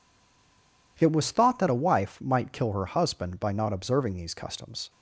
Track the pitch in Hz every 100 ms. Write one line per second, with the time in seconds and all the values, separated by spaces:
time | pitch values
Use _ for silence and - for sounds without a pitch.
0 | _ _ _ _ _ _ _ _ _ -
1 | 165 156 - - 240 - - 120 170 127
2 | 98 - 135 127 113 - 123 98 92 -
3 | 165 - 90 90 107 101 110 95 - 131
4 | 123 92 82 - - - - 113 - _